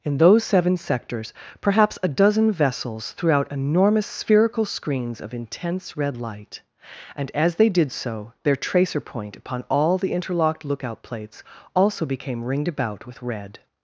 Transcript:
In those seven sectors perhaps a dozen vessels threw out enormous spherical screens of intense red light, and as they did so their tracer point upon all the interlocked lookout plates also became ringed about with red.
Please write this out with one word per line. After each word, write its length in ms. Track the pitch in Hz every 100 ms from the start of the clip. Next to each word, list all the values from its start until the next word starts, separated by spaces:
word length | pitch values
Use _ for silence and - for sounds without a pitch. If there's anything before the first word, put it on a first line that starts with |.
In 140 | 151 139
those 260 | 165 220
seven 340 | - 190 175 180
sectors 540 | - 127 - 117 110 - - -
perhaps 400 | 202 196 214 -
a 60 | 175
dozen 440 | 139 202 208 220
vessels 600 | 165 143 - 127 110 -
threw 200 | - 170
out 200 | 143 139
enormous 560 | 139 139 165 202 214 208
spherical 580 | - - 208 220 226
screens 560 | 214 - - 135 120 113
of 120 | 113
intense 640 | 120 117 - 175 185 -
red 220 | 156 143 123
light, 460 | 117 101 - - _ _ - - - -
and 140 | 135
as 220 | 147 165 170
they 120 | 220
did 240 | 180 147
so 400 | - 120 110 113 _
their 120 | 143 135
tracer 440 | - 180 185 147
point 360 | - 123 104 -
upon 280 | - 123 -
all 280 | 143 156 185
the 160 | 196
interlocked 500 | 180 175 175 160 160
lookout 380 | 143 139 123 113
plates 420 | - 113 104 - - - - 180
also 300 | 202 - 143
became 380 | 131 - 117
ringed 240 | 120 139 151
about 380 | 147 113 104 123
with 160 | 120
red. 380 | 123 110 101 - _ _